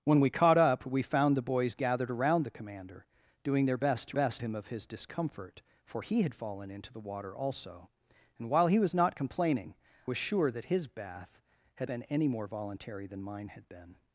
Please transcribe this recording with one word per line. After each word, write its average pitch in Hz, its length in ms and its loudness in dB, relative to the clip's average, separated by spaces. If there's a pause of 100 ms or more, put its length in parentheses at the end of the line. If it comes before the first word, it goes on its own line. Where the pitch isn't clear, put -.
When 147 160 6
we 135 120 6
caught 165 260 6
up, 143 300 4
we 131 160 0
found 143 340 4
the 127 60 0
boys 123 320 0
gathered 123 340 0
around 135 320 2
the 123 100 -4
Commander, 95 540 -14 (380)
doing 139 240 2
their 127 100 0
best 131 300 0
to - 100 -4
best 135 300 0
him 113 120 -4
of 107 140 -6
his 113 180 -8
discomfort, - 800 -8 (220)
for - 180 -8
he 220 220 0
had 139 100 0
fallen 101 380 -8
into 101 200 -12
the 113 80 -12
water, 101 360 -8
also, 98 540 -8 (500)
and 117 100 -8
while 160 160 6
he 185 140 6
was 190 160 4
not 180 200 4
complaining, 135 600 0 (300)
was 123 120 -4
sure 165 360 0
that 113 140 -8
his 175 200 0
bath 92 540 -12 (360)
had 127 120 -6
been 123 180 -6
any 147 240 0
more 110 200 -2
voluntary 101 580 -8
than 98 160 -10
mine 104 260 -8
had 101 200 -18
been. 87 280 -18 (180)